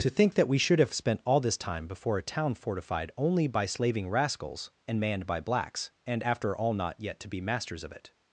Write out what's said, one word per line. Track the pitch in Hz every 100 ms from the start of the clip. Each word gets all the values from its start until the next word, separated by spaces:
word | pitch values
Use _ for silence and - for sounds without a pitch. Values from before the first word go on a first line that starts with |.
"To | 131
think | - 208
that | - 139
we | 135
should | - 170
have | 131
spent | - - 110
all | - 143
this | 120 -
time | - 82 82
before | 92 120 101
a |
town | - - 151
fortified | 113 - 92 - 85 80 -
only | 151 180
by | 147 113 101
slaving | - 123 110 92
rascals, | 110 143 - 73 71 - _ -
and | 110
manned | 107 101 90
by | 85
blacks, | 78 120 78 - - _ -
and | 117
after | 120 117 107
all | 98 113
not | 104 87 -
yet | 104 -
to | 98
be | 95
masters | 95 117 - 82
of | 78
it!" | - - _ _